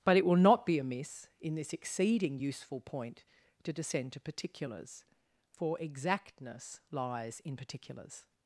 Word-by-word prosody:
But 190 -1 +8
it 190 - +7
will 175 - +7
not 195 +7 +9
be 165 -3 +4
amiss, 130 +1 -7
in 160 -1 -4
this 155 -1 -6
exceeding 185 - +1
useful 135 0 -5
point, 120 -1 -9 0.4
to 165 - -3
descend 135 -5 -3
to 145 - -11
particulars; 155 0 -9 0.5
for 165 -1 -3
exactness 145 -5 -4
lies 120 -5 -5
in 145 -6 -8
particulars. 125 - -13
145 Hz, 140 wpm, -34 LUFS, 130-175 Hz, 0.5 s, not